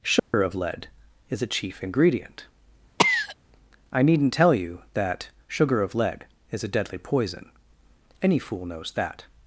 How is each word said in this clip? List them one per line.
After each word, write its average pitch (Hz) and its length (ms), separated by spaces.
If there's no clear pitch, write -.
Sugar - 380
of 95 140
lead 90 320
is 113 140
a 110 100
chief - 300
ingredient! 123 640
I 131 120
needn't 143 300
tell 160 220
you 87 280
that 95 360
sugar 131 340
of 95 100
lead 107 340
is 107 100
a 107 60
deadly 95 300
poison: 107 520
any 190 160
fool 90 260
knows 82 280
that. - 340